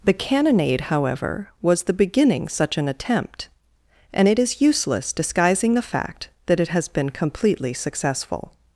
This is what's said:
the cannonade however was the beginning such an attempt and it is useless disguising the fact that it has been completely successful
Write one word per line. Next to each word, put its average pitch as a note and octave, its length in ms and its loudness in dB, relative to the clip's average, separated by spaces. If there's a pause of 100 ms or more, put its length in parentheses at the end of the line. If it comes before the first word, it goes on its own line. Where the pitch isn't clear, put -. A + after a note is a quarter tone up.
the G3 100 2
cannonade G3+ 680 2
however C#3+ 680 -2 (120)
was F3 220 2
the F#3 100 -2
beginning F#3+ 540 2
such - 300 -2
an D3 100 0
attempt - 640 -4 (640)
and G3 160 2
it A3 120 4
is B3 220 -2
useless C#4 520 0
disguising F#3 600 0
the A#3+ 80 2
fact - 480 -6 (180)
that E3+ 120 4
it E3+ 100 0
has E3+ 180 -2
been C#3 240 -2
completely D3 640 -2
successful - 800 -6 (220)